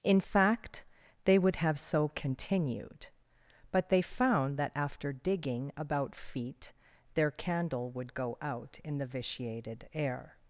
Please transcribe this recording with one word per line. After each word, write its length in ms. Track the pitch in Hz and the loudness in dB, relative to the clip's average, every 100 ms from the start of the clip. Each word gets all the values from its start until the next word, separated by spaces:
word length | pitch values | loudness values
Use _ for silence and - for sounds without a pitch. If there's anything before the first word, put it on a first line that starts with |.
In 160 | - 196 | 6 4
fact, 640 | - 202 196 233 - - - - - _ | 6 4 4 2 -4 -14 -16 -20 -20 _
they 120 | - 190 | 6 6
would 200 | 185 - | 6 2
have 220 | 165 147 | 0 0
so 300 | - 156 151 | 0 2 2
continued, 920 | - 139 131 - 190 147 110 - - - _ _ _ _ - - | -2 -4 -4 -2 0 0 -4 -8 -14 -20 _ _ _ _ -20 0
but 180 | 190 - | 0 4
they 120 | 185 | 2
found 560 | - - 254 190 135 143 | 2 0 2 4 2 0
that 140 | 143 | -2
after 380 | 143 143 - 143 | -2 -4 -2 -6
digging 580 | 135 185 196 143 120 139 - | -2 -2 -2 -2 -4 -4 -8
about 380 | 147 143 135 | -2 0 -2
feet 580 | - - 131 120 - - _ _ _ _ | -6 -8 -6 -6 -8 -16 _ _ _ _
their 160 | - 151 | 0 0
candle 600 | - - 170 170 127 123 | 0 -2 -2 0 -2 -4
would 240 | 127 127 | -6 -8
go 240 | - 127 117 | -4 -4 -4
out 380 | 147 123 - - | -6 -6 -8 -12
in 140 | 156 143 | -6 -4
the 80 | 131 | -4
vitiated 840 | 131 - - 120 113 113 113 - | -6 -6 -6 -6 -6 -8 -12 -10
air. 420 | 156 143 123 127 - | -4 -2 -4 -10 -20